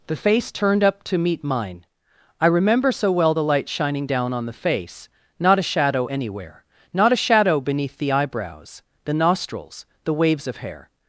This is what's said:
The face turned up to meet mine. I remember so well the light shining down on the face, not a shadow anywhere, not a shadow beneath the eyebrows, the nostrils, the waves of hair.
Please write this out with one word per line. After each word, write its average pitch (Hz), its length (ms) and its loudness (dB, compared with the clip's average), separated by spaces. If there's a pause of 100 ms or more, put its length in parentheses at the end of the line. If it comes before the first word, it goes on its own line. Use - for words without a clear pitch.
The 160 80 -4
face 208 360 0
turned 202 320 0
up 196 200 2
to - 140 -2
meet 170 260 0
mine. 107 420 -4 (540)
I 160 80 4
remember 208 440 2
so 208 220 0
well 165 240 2
the 156 100 -2
light 147 260 0
shining 143 380 -2
down 127 260 -2
on 120 140 -4
the 117 60 -8
face, - 560 -6 (300)
not 185 200 4
a 185 40 -2
shadow 139 440 0
anywhere, 101 600 -8 (280)
not 214 200 4
a 233 40 2
shadow 196 440 4
beneath 143 380 -4
the 139 140 0
eyebrows, 104 680 -4 (220)
the 147 100 -2
nostrils, 160 720 -2 (180)
the 156 80 0
waves 156 340 2
of 123 100 -6
hair. 76 340 -10 (180)